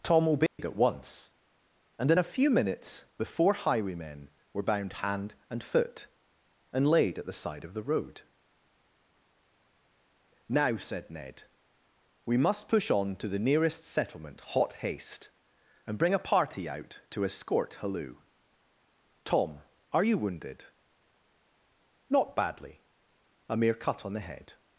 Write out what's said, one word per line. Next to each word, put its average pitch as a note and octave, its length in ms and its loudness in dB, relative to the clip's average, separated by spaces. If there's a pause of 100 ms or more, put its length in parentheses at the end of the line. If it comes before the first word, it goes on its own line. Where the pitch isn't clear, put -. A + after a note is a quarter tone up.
Tom D#3+ 240 6
obeyed D#3 380 2
at E2 100 -6
once, G2 560 0 (680)
and C3 100 2
in E3 100 6
a F3+ 140 -2
few C#4 180 2
minutes A2 560 0 (120)
the G#2+ 80 0
four F#3 280 4
highwaymen E2+ 760 -2 (240)
were G2 100 -4
bound G2+ 300 0
hand G2+ 420 -4 (140)
and A#2 120 -6
foot, - 460 0 (640)
and C3+ 160 2
laid D3 300 4
at E2 80 -8
the F#2+ 80 -6
side D2+ 320 -4
of F2+ 80 -14
the G#2+ 80 -6
road. B2 400 -4 (2250)
"Now," C3 300 2
said F#2 320 -4
Ned, D2 340 -12 (840)
"we A#2+ 120 2
must E3+ 320 2
push - 200 2
on G2 280 2
to A2 100 -4
the G2 180 -2
nearest D#3 380 2
settlement D#2 560 -4 (160)
hot - 200 2
haste, - 540 -6 (560)
and G#2+ 120 -6
bring F3 160 4
a F#2+ 120 -2
party C#3 440 2
out D2 400 -10
to G2+ 160 0
escort - 500 0
Halloo! F2 460 -6 (1040)
Tom, D#2+ 360 0 (300)
are E3+ 120 2
you A3 140 2
wounded?" E2+ 460 -6 (1400)
"Not - 300 2
badly D2+ 480 -4 (640)
a A2+ 80 0
mere A2+ 160 4
cut - 320 -4
on G2 80 -6
the G#2 140 -6
head." - 260 -14 (240)